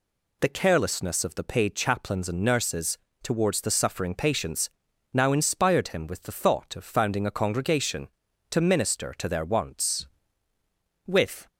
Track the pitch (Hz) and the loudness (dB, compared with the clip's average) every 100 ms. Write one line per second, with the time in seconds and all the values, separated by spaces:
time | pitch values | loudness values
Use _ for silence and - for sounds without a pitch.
0 | _ _ _ _ 139 - 190 170 98 - | _ _ _ _ -2 2 4 4 2 -2
1 | 90 - 90 - 85 123 104 - - 123 | -2 -2 -2 -4 -2 0 0 0 0 0
2 | - 95 90 87 110 120 - 85 82 - | -2 -4 -2 0 2 2 0 -4 -4 -6
3 | _ _ - 113 107 - 110 - 120 - | _ _ -6 0 2 0 0 0 0 -2
4 | 90 90 151 139 82 78 - _ _ _ | -4 0 0 0 -4 -4 -6 _ _ _
5 | _ 127 135 143 156 - 190 165 101 85 | _ 0 2 2 0 2 2 2 0 -8
6 | 80 90 - - 196 127 - - - - | -8 -10 -10 0 0 0 -4 -16 -2 0
7 | 107 101 101 - 104 110 135 156 - 76 | 2 0 -2 0 -2 0 0 0 -2 -6
8 | 67 _ _ _ _ 170 170 180 98 - | -10 _ _ _ _ 0 2 2 2 -2
9 | 65 - 87 82 80 110 71 - - - | -6 -6 -4 -2 0 -2 -2 -4 -2 -2
10 | - _ _ _ _ _ _ _ _ _ | -8 _ _ _ _ _ _ _ _ _
11 | - 185 - - - | 0 2 2 -4 -18